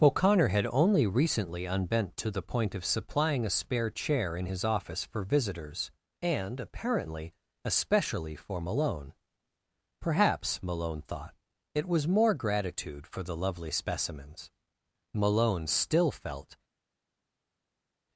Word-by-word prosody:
O'Connor 180 Hz, +5 st, +6 dB
had 100 Hz, +1 st, +2 dB
only 155 Hz, -, +5 dB
recently 100 Hz, -, +1 dB
unbent 95 Hz, +1 st, -1 dB
to 110 Hz, -, -2 dB
the 95 Hz, -1 st, -4 dB
point 110 Hz, +3 st, -2 dB
of 95 Hz, -3 st, -6 dB
supplying 120 Hz, -, +1 dB
a 105 Hz, -, -2 dB
spare 115 Hz, +2 st, +2 dB
chair 115 Hz, -, -1 dB
in 90 Hz, +1 st, -4 dB
his 95 Hz, 0 st, -4 dB
office 110 Hz, -3 st, -1 dB
for 105 Hz, -3 st, -6 dB
visitors, 95 Hz, -, -1 dB, 0.3 s
and, 130 Hz, -, -2 dB
apparently, 85 Hz, -, -4 dB, 0.3 s
especially 80 Hz, -1 st, +3 dB
for 90 Hz, +4 st, -7 dB
Malone. 90 Hz, -, -2 dB, 0.9 s
Perhaps, -, -, +2 dB
Malone 85 Hz, -3 st, -4 dB
thought, -, -, -10 dB, 0.4 s
it 150 Hz, +4 st, -1 dB
was 160 Hz, -4 st, +1 dB
more 215 Hz, +5 st, +5 dB
gratitude 95 Hz, -, -3 dB
for 95 Hz, -, -7 dB
the 85 Hz, -1 st, -6 dB
lovely 85 Hz, -3 st, -4 dB
specimens. 75 Hz, -1 st, -3 dB, 0.6 s
Malone 105 Hz, -4 st, +2 dB
still 160 Hz, -, +5 dB
felt 70 Hz, -2 st, -10 dB
100 Hz, 120 wpm, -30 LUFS, 85-135 Hz, 0.9 s, O'Connor